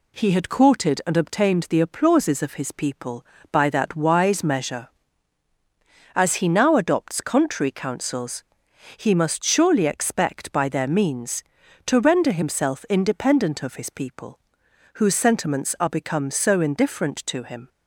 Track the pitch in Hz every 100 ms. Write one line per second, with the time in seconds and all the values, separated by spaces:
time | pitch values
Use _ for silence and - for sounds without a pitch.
0 | _ - 214 180 - - 269 254 165 139
1 | - 170 156 - 202 180 - 165 165 -
2 | 320 339 - 139 147 - 139 - 147 -
3 | 127 120 _ _ _ 156 143 139 135 156
4 | 156 170 190 196 160 135 - 123 120 _
5 | _ _ _ _ _ _ _ _ _ _
6 | _ 180 185 - 175 175 285 294 175 131
7 | - - - 262 320 - 139 - 139 123
8 | - 127 123 - _ _ _ _ - -
9 | 226 175 160 - - - 349 285 151 -
10 | - - 180 - - 147 139 139 131 180
11 | 190 127 120 - _ _ _ _ - 254
12 | 262 359 302 170 156 - 143 131 - 190
13 | 190 - 262 285 180 143 131 - 127 -
14 | 131 - 117 - _ _ _ _ _ -
15 | 208 - 240 226 160 139 - - 165 165
16 | - 160 139 - - 196 151 143 277 -
17 | 156 - - 131 120 120 123 _